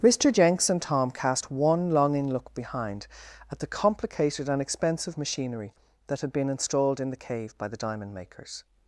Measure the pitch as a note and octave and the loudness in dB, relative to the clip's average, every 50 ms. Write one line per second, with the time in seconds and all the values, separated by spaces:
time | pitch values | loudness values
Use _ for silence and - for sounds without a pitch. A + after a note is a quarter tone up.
0 | - A#3+ A#3 - - C#4+ A3+ G#3 F3 E3+ F3+ F3+ - - F3+ F3 - - D#3 C3+ | 8 6 6 8 4 4 6 8 6 6 6 4 2 0 0 0 0 0 0 0
1 | C3 B2+ B2+ - - C3 C3 - - - C#3 C3 D3 D#3 E3 E3+ F3+ F3 D#3+ D3 | 0 0 -2 -2 0 0 0 0 -4 -6 -2 2 2 2 4 2 2 2 4 4
2 | C#3+ C#3+ D3 C#3+ C#3 C#3 C3 B2 - - _ A#2+ A#2 - - B2+ A2+ G#2 G2+ G#2 | 4 4 2 0 0 0 -2 -2 -4 -6 _ -10 -10 -6 -6 -6 -6 -6 -8 -10
3 | - - - - - - - - - _ - - - - - - - G#3 A3 - | -12 -16 -20 -20 -20 -20 -20 -20 -14 _ -10 -10 -8 -8 -6 2 2 2 2 2
4 | - G#3+ - - D3+ D3 - - C#3 C#3 C#3 C#3 C#3 - - - F3+ E3 E3 E3 | -6 -8 0 0 0 0 0 -2 -2 -2 0 -2 -2 -4 -4 -2 0 0 0 -2
5 | - F#3 E3 D#3 D3 - - - C3+ B2 A#2+ A2+ G#2 G2+ _ _ _ _ _ _ | -4 -8 -6 -6 -6 -4 -4 -4 -4 -4 -4 -6 -8 -10 _ _ _ _ _ _
6 | _ - C#3+ - - C3+ - D3 C3+ C#3 C#3 C3+ - - - C#3 C3+ C#3 C3+ C3+ | _ -6 -6 -4 -4 -4 -2 -2 0 0 -2 -4 -4 0 2 2 2 2 0 0
7 | C3 C3+ B2+ - - - B2 A#2 A2 G#2+ - _ G#2+ G#2 A2+ A2 A#2+ A2 A2 G#2+ | -4 -6 -6 -8 -8 -6 -6 -6 -6 -10 -10 _ -8 -8 -6 -6 -4 -6 -4 -6
8 | G#2 G2+ G2+ F#2+ F2 _ - - - - - - - _ _ _ _ | -8 -10 -10 -12 -14 _ -16 -20 -16 -16 -16 -16 -16 _ _ _ _